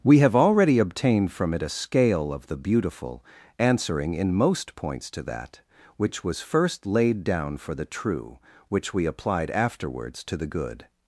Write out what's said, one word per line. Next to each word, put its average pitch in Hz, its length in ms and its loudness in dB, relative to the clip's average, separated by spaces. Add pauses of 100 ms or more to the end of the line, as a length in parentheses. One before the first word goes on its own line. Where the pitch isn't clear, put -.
We 143 160 10
have 131 160 6
already 170 440 6
obtained 101 520 2
from 85 220 -2
it 82 80 -2
a 78 80 -4
scale 90 640 0
of 69 140 -12
the 78 100 -6
Beautiful, 80 680 -2 (360)
answering 87 540 0
in 92 200 0
most 135 420 0
points 69 360 -8
to 73 120 -12
that 60 380 -12 (400)
which - 220 -4
was 85 180 -4
first - 460 -2
laid 110 360 0
down 76 320 -2
for 73 200 -10
the 76 100 -8
True, 62 540 -6 (300)
which 98 220 -2
we 90 140 0
applied 82 460 -2
afterwards 67 720 -6
to - 120 -6
the 80 120 -6
Good. 67 400 -8 (220)